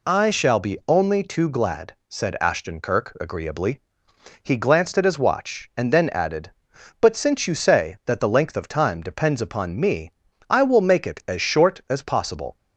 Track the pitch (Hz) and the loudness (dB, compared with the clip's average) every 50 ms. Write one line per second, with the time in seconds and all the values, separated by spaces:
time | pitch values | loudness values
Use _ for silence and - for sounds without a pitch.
0 | _ 160 180 196 214 220 208 - - 135 117 104 - 104 92 - _ - 156 185 | _ 0 0 2 2 2 0 2 2 2 2 2 0 -2 -6 -6 _ 2 4 4
1 | 190 196 202 202 196 - - 156 165 160 131 123 113 95 80 73 82 - - _ | 4 2 0 -2 -2 -4 -2 -2 -2 0 0 0 -2 -2 -2 -6 -10 -16 -20 _
2 | _ _ - - 117 98 - - 85 87 85 - - - 82 80 - - 95 107 | _ _ -8 -6 -4 -4 -2 0 0 0 -2 -2 -10 -10 -12 -10 -4 -2 -2 -2
3 | - - - - 87 78 90 85 80 78 71 78 90 107 143 _ _ _ _ _ | -2 -4 -12 -12 -10 -8 -8 -6 -6 -6 -6 -2 -2 -2 -2 _ _ _ _ _
4 | _ _ _ _ _ - - _ _ - 139 117 107 123 151 170 180 - - 196 | _ _ _ _ _ -20 -20 _ _ -2 -2 0 2 2 4 4 2 0 -2 0
5 | 185 190 165 147 131 101 76 - - - - - - _ _ - 123 120 127 165 | 0 0 0 2 0 0 0 0 -8 -12 -14 -14 -16 _ _ -4 0 2 2 2
6 | 170 143 - 90 82 80 80 78 76 - _ _ _ _ _ - - - _ _ | 2 2 -2 -4 -4 -4 -6 -8 -12 -14 _ _ _ _ _ -20 -20 -20 _ _
7 | - 226 220 - - 294 285 - - 190 165 - - - 170 110 80 80 92 _ | 4 4 4 2 -2 -2 -2 0 -2 -4 -4 0 4 4 4 4 2 -2 -10 _
8 | _ - 123 - 127 104 107 135 156 - - 104 85 - - 151 156 117 87 85 | _ -4 -2 0 0 2 2 2 2 0 -4 -8 -8 -4 -2 -2 -2 -2 -2 -6
9 | 85 92 - - 156 156 147 117 110 - - 107 95 87 87 107 175 202 143 82 | -10 -10 -6 -2 -2 -2 0 -2 -4 -6 -4 -6 -6 -4 -4 -2 -2 -2 -2 -4
10 | 80 - _ _ _ _ _ _ _ _ - 247 277 262 262 226 185 185 185 170 | -8 -14 _ _ _ _ _ _ _ _ 0 2 2 4 4 4 6 4 2 2
11 | - 92 76 - _ - 92 85 - - - 156 165 190 185 - _ _ 135 139 | 2 -6 -10 -8 _ -8 -4 -4 -4 0 4 4 4 4 4 -2 _ _ -6 -6
12 | - - 143 110 87 - - 73 73 62 _ _ _ _ _ | -4 -2 -2 -2 -2 -4 -10 -10 -10 -12 _ _ _ _ _